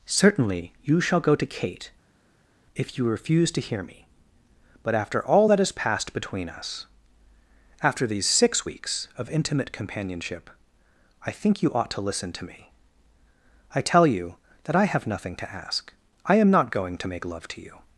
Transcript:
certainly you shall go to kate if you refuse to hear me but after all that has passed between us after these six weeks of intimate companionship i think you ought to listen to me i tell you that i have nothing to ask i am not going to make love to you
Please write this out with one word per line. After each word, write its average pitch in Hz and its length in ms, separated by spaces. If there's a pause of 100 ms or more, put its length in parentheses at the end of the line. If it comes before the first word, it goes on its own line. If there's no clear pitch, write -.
certainly 107 760
you 156 180
shall 175 200
go 151 160
to 143 100
kate - 460 (840)
if - 200
you 127 80
refuse 160 480
to - 80
hear 110 220
me - 260 (760)
but 113 100
after 110 300
all 196 240
that 208 140
has 185 120
passed - 400
between 92 380
us - 380 (920)
after 139 240
these 104 220
six - 380
weeks - 440 (100)
of - 120
intimate 151 420
companionship 92 760 (760)
i - 80
think 202 300
you 151 120
ought 117 180
to - 100
listen 98 320
to - 120
me - 260 (1040)
i 143 60
tell 175 260
you 90 300 (280)
that 156 120
i 202 100
have - 200
nothing 95 320
to - 120
ask - 420 (340)
i 190 100
am 214 140
not 156 200
going 90 280
to - 100
make 90 180
love 85 220
to - 140
you - 180 (180)